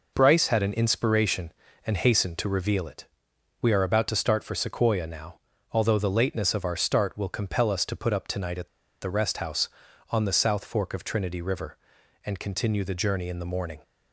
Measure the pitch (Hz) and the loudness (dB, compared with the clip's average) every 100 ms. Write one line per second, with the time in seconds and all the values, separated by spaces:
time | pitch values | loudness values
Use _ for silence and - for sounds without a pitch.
0 | _ - 135 165 - 110 98 110 113 - | _ 4 6 6 4 2 2 0 0 0
1 | 113 110 104 - 85 _ - _ - 101 | 2 2 2 -2 -6 _ -20 _ -4 2
2 | 127 110 92 82 101 95 95 98 80 - | 4 2 0 -4 -2 0 2 0 -2 -12
3 | - _ _ _ _ _ 120 101 95 110 | -20 _ _ _ _ _ 2 4 4 2
4 | 110 107 - 110 - 98 110 - 117 98 | 2 0 2 0 0 -4 -4 2 2 2
5 | 80 78 82 - _ _ _ 113 107 107 | -4 -8 -12 -16 _ _ _ 0 2 4
6 | 98 101 131 - 98 104 90 87 - 123 | 2 2 2 0 -2 -2 -4 -4 0 0
7 | 101 - 98 - 101 - 117 95 - - | 0 -2 -4 -4 -4 0 0 0 -4 -2
8 | 117 101 - 107 90 90 87 _ _ _ | -2 -2 -4 -6 -4 -6 -8 _ _ _
9 | 95 98 107 - 85 - - _ - - | -4 -2 -2 -4 -6 -4 -6 _ -20 -20
10 | _ 113 104 - 113 104 - 113 95 92 | _ 0 2 2 2 0 -2 -4 -2 -6
11 | - 107 92 87 87 92 78 - _ _ | -4 -4 -2 -4 -4 -4 -6 -12 _ _
12 | _ _ - 98 101 95 113 104 95 90 | _ _ -8 -6 -4 -2 0 0 -2 -2
13 | 104 95 90 87 87 90 87 78 _ _ | -2 -2 -4 -4 -4 -4 -4 -8 _ _
14 | _ | _